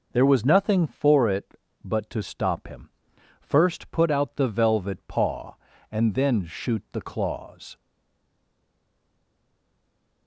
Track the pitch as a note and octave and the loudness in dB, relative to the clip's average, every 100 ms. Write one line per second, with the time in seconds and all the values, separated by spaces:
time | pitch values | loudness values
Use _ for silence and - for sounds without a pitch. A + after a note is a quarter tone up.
0 | _ A#2+ C3+ C3 A2+ F#3 - F#3+ D#3+ _ | _ 2 4 4 4 2 2 0 0 _
1 | D3 D3+ A2+ G2 _ _ _ _ G2 A2 | 2 4 2 0 _ _ _ _ -4 -4
2 | - A2 - - G2 E2+ - B1+ C#2+ _ | -4 -8 -8 -4 -2 -2 -8 -16 -18 _
3 | _ _ _ _ _ C#3+ F3 - - - | _ _ _ _ _ 2 2 -2 -8 0
4 | E3 C#3+ C#3+ - B2+ G2+ A2+ A2 F#2+ F#2+ | 0 0 -2 -2 -2 2 2 2 -2 -8
5 | - - F#2 B1+ - - _ _ _ A2 | -6 -2 -2 -2 -12 -18 _ _ _ -2
6 | A2+ G2+ C#3 A2+ E2 - - A2 _ A2 | 0 0 0 0 -4 -8 -4 -4 _ -10
7 | - - F#2+ D2 F2+ F#2 - - _ _ | -8 -4 -4 -4 -12 -20 -20 -20 _ _
8 | _ _ _ _ _ _ _ _ _ _ | _ _ _ _ _ _ _ _ _ _
9 | _ _ _ _ _ _ _ _ _ _ | _ _ _ _ _ _ _ _ _ _
10 | _ _ | _ _